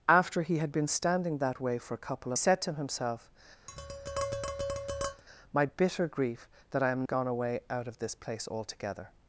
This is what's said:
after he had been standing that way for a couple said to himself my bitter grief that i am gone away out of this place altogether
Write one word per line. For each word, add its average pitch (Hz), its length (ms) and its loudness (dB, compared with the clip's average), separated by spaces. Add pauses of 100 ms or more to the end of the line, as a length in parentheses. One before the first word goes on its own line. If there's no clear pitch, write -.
after 175 340 8
he 165 160 2
had 151 140 0
been 151 160 2
standing 175 500 2
that 131 220 0
way 123 180 0
for - 160 -6
a 113 60 -4
couple 127 340 -6
said 185 280 4
to 170 120 -4
himself 131 560 -4 (2250)
my 143 140 2
bitter 180 420 0
grief 123 420 -4 (220)
that 135 120 0
i 127 80 4
am 131 160 0
gone 131 200 0
away 120 420 -2
out 123 180 -4
of 117 120 -10
this 113 160 -4
place - 320 -8
altogether 101 640 -8 (180)